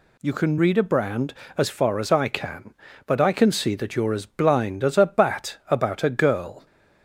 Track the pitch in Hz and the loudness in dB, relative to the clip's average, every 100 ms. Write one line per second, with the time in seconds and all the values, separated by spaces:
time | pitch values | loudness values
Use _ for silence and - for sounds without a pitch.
0 | _ _ 143 131 160 156 175 185 190 143 | _ _ -6 -2 0 2 2 2 0 0
1 | 101 107 139 - - - 147 - 123 104 | 0 -4 -4 -8 -10 -4 -4 0 0 0
2 | 107 156 131 - - 80 - _ - - | 0 0 0 -6 -8 -12 -18 _ -20 -20
3 | - 131 165 185 226 - - 104 110 123 | -4 2 2 4 2 2 -4 -4 -4 -2
4 | 110 107 - - 156 139 107 95 135 170 | -2 -4 -6 0 2 2 0 -2 0 2
5 | 196 - 160 - - - - 117 117 95 | 2 4 2 0 -12 -16 -4 -2 -2 -2
6 | 151 123 147 101 87 - _ _ _ _ | -2 2 2 2 -6 -16 _ _ _ _